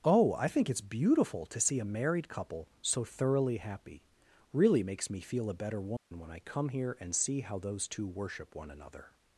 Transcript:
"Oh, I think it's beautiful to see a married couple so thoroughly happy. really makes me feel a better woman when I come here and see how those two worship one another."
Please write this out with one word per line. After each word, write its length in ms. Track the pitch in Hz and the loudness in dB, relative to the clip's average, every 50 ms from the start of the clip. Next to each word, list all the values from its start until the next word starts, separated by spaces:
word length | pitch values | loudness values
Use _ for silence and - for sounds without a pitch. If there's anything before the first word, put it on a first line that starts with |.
| - | 6
"Oh, 300 | 156 185 233 220 117 - | 6 8 8 6 6 4
I 140 | - 123 | 2 -2
think 200 | 170 - 311 233 | 2 2 2 2
it's 140 | - 127 - | 2 0 -4
beautiful 640 | 104 101 113 113 147 220 320 320 254 - - 92 78 | -4 -6 -2 2 4 6 6 6 4 2 0 -8 -8
to 140 | - - 110 | -6 -2 0
see 180 | - - 143 | 0 2 2
a 80 | 127 107 | 0 -2
married 420 | 101 104 110 127 156 175 175 165 | -2 -2 0 0 0 0 0 -4
couple 420 | - - - - - 82 82 80 _ _ _ | -4 -6 -6 -6 -4 -6 -8 -8 _ _ _
so 220 | - - - 131 113 | -2 0 0 0 -2
thoroughly 540 | - - - 131 135 135 139 135 127 117 | -4 -2 0 2 4 4 4 4 2 0
happy. 500 | 107 - 110 98 - _ - 82 - _ _ _ _ _ _ _ _ _ _ | -2 -4 -8 -8 -8 _ -16 -18 -18 _ _ _ _ _ _ _ _ _ _
really 300 | - 139 190 226 185 120 | 4 6 6 8 8 6
makes 300 | 92 95 95 - - - | 4 2 -2 -6 -6 -6
me 100 | 101 92 | -6 -8
feel 260 | - - 120 123 113 | -6 -4 -2 -2 -2
a 140 | 104 92 82 | -2 -4 -4
better 180 | 104 107 110 104 | -4 -4 -4 -4
woman 380 | 95 98 113 123 _ _ 87 | -4 -6 -6 -8 _ _ -14
when 140 | 85 82 80 | -12 -12 -12
I 80 | 82 - | -14 -14
come 300 | _ - - 143 147 | _ -8 -4 -4 -4
here 300 | 143 127 135 127 123 123 - | -2 -2 -2 -4 -4 -4 -8
and 120 | 92 87 | -8 -4
see 280 | 85 - - - 139 139 | -2 -2 -2 0 -2 -4
how 180 | 117 95 104 95 | -4 -4 -6 -6
those 300 | 90 101 101 98 - - | -4 -6 -6 -6 -6 -8
two 180 | - - 107 | -6 -6 -6
worship 480 | 95 87 95 101 95 - - - _ - | -6 -4 -6 -6 -6 -6 -10 -12 _ -12
one 160 | 80 78 73 | -12 -12 -12
another." 460 | 71 73 71 67 - - - - _ _ _ _ _ | -14 -14 -16 -16 -16 -16 -18 -18 _ _ _ _ _